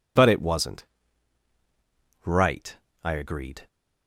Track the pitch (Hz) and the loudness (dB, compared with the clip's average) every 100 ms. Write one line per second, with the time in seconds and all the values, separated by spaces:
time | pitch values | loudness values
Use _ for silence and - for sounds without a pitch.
0 | _ - 123 104 82 82 - 50 _ _ | _ 4 4 4 -2 -4 -6 -10 _ _
1 | _ _ _ _ _ _ _ _ _ _ | _ _ _ _ _ _ _ _ _ _
2 | _ _ - 87 92 65 - - _ _ | _ _ -2 2 0 -2 -14 -20 _ _
3 | 85 78 73 76 65 67 - _ _ _ | -6 -6 -6 -10 -10 -16 -20 _ _ _